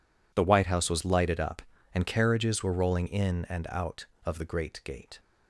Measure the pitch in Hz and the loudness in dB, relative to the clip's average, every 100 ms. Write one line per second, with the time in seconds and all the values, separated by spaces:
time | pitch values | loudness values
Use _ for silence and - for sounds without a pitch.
0 | _ _ _ - 90 101 92 90 - 85 | _ _ _ 0 4 4 6 0 0 -2
1 | 90 90 85 82 78 - - - _ 90 | 2 2 2 0 -4 -6 -18 -20 _ -4
2 | 90 113 113 117 113 107 95 90 90 90 | -2 2 2 2 0 -2 -2 0 2 2
3 | 90 101 98 87 85 90 80 82 85 - | 0 0 0 0 -4 -6 -6 -6 -6 -8
4 | - _ - 85 80 85 78 - - 64 | -18 _ -8 -6 -6 -4 -6 -10 -12 -12
5 | - - _ _ | -14 -20 _ _